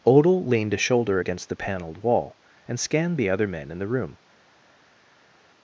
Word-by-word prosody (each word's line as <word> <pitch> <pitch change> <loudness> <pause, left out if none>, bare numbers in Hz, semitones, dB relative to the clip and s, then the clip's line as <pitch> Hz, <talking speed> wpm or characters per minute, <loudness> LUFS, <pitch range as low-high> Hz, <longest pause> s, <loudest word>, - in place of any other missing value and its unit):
Odal 175 +3 +7
leaned 110 -4 +1
a - - +1
shoulder 110 -3 +2
against 90 0 -4
the - - -6
paneled 90 -2 -7
wall 120 0 +1 0.3
and 120 +1 -6
scanned 165 +6 0
the - - +1
other 95 +3 +1
men 80 -7 -9
in 85 - -10
the 100 - -5
room. 110 - -4
105 Hz, 170 wpm, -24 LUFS, 90-125 Hz, 0.3 s, Odal